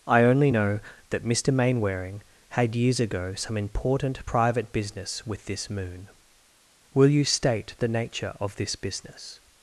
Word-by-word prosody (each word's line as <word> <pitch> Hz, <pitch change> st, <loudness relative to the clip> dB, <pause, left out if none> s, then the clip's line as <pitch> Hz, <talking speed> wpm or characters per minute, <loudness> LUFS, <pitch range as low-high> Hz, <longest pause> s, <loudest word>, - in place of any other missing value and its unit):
I 120 Hz, 0 st, +7 dB
only 135 Hz, +4 st, +6 dB
know 105 Hz, -5 st, +2 dB, 0.3 s
that -, -, -4 dB
Mister 120 Hz, +4 st, +2 dB
Mainwaring 105 Hz, -7 st, 0 dB, 0.3 s
had, 120 Hz, -2 st, +1 dB
years 125 Hz, +1 st, +2 dB
ago, 95 Hz, -4 st, -3 dB
some 105 Hz, +3 st, -4 dB
important 130 Hz, +6 st, -2 dB
private 120 Hz, -1 st, +1 dB
business 105 Hz, 0 st, -5 dB
with 105 Hz, -4 st, -9 dB
this 100 Hz, +1 st, -6 dB
moon." 95 Hz, -1 st, -9 dB, 0.9 s
"Will 135 Hz, +1 st, +9 dB
you 145 Hz, 0 st, +4 dB
state 115 Hz, -5 st, +1 dB
the 120 Hz, -, 0 dB
nature 115 Hz, 0 st, -4 dB
of 100 Hz, 0 st, -5 dB
this 105 Hz, +1 st, -3 dB
business?" 100 Hz, -2 st, -9 dB
115 Hz, 150 wpm, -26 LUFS, 100-125 Hz, 0.9 s, Will